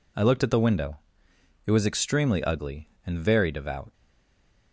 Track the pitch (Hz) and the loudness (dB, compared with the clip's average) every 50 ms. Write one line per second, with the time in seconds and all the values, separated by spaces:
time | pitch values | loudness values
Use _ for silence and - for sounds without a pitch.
0 | _ _ _ - 104 117 131 - - 113 127 117 113 117 107 82 73 71 76 - | _ _ _ 2 2 2 4 2 2 2 2 2 2 2 2 0 -2 -6 -8 -14
1 | _ _ _ _ _ _ _ _ _ _ _ _ _ - 107 110 101 104 - - | _ _ _ _ _ _ _ _ _ _ _ _ _ 0 2 2 2 0 -2 -2
2 | - - - 147 147 135 104 82 - - 82 76 76 71 69 76 76 _ _ _ | -4 -2 0 0 2 2 0 0 0 -2 -4 -4 -6 -8 -10 -10 -14 _ _ _
3 | _ 90 87 85 80 107 110 110 98 82 71 73 69 73 67 67 65 - _ _ | _ -6 -6 -2 2 2 4 4 2 0 -2 -4 -8 -8 -8 -8 -10 -16 _ _
4 | _ _ _ _ _ _ _ _ _ _ _ _ _ _ | _ _ _ _ _ _ _ _ _ _ _ _ _ _